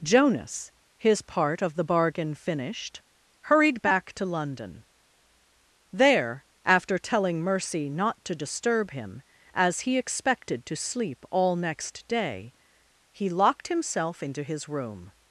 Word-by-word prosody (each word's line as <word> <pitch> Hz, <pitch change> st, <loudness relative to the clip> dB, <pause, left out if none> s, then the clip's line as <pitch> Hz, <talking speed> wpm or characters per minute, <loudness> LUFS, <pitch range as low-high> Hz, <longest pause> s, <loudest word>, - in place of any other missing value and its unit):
Jonas, 250 Hz, -, +3 dB, 0.3 s
his 220 Hz, -3 st, +4 dB
part 160 Hz, 0 st, -1 dB
of 180 Hz, -5 st, -1 dB
the 175 Hz, -, 0 dB
bargain 165 Hz, -2 st, +1 dB
finished, 160 Hz, -, -6 dB, 0.4 s
hurried 300 Hz, -5 st, +5 dB
back 190 Hz, -2 st, +2 dB
to 195 Hz, -, -4 dB
London. 140 Hz, -, -7 dB, 1.1 s
There, 185 Hz, -, +4 dB, 0.2 s
after 185 Hz, +1 st, +5 dB
telling 180 Hz, -4 st, 0 dB
Mercy 180 Hz, -5 st, -2 dB
not 195 Hz, +11 st, -2 dB
to 180 Hz, -, -4 dB
disturb 205 Hz, -, -1 dB
him, 120 Hz, -4 st, -11 dB, 0.3 s
as 180 Hz, -2 st, +2 dB
he 260 Hz, 0 st, 0 dB
expected 250 Hz, -, -1 dB
to 160 Hz, -, -6 dB
sleep 210 Hz, -, -4 dB
all 185 Hz, 0 st, +2 dB
next 170 Hz, -3 st, -5 dB
day, 145 Hz, -, -3 dB, 0.6 s
he 200 Hz, -3 st, -3 dB
locked 200 Hz, +9 st, +3 dB
himself 235 Hz, -, -2 dB
into 145 Hz, 0 st, -6 dB
his 150 Hz, -1 st, -7 dB
room. 110 Hz, -10 st, -8 dB
175 Hz, 130 wpm, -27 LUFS, 145-210 Hz, 1.1 s, hurried